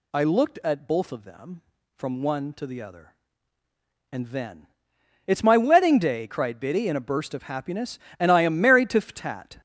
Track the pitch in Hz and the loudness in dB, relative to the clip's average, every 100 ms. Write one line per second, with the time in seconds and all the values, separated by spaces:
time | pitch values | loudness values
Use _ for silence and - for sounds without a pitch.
0 | _ 143 151 190 302 - 165 143 143 165 | _ -2 0 2 0 -2 -6 -6 -2 -4
1 | 185 120 104 85 139 170 _ _ _ _ | -2 -12 -16 -20 -18 -18 _ _ _ _
2 | 135 127 143 147 143 147 139 123 104 87 | -8 -4 -4 -4 -6 -10 -12 -10 -14 -18
3 | 80 _ _ _ _ _ _ _ _ _ | -20 _ _ _ _ _ _ _ _ _
4 | _ 131 120 131 113 82 76 _ _ _ | _ -10 -8 -8 -10 -14 _ _ _ _
5 | _ _ - 190 220 233 240 339 359 277 | _ _ -4 2 4 4 6 4 6 4
6 | 165 117 113 - 127 117 135 175 226 143 | 2 -4 -6 -4 -4 -4 -4 -2 -2 -4
7 | 120 139 - 139 - 131 156 185 240 - | -4 -6 -4 -12 -8 -10 -8 -8 -10 -12
8 | - - 175 175 165 160 233 254 254 220 | -20 -2 4 4 4 2 6 6 4 -2
9 | - - 151 101 - - | -2 -12 -10 -10 -16 -20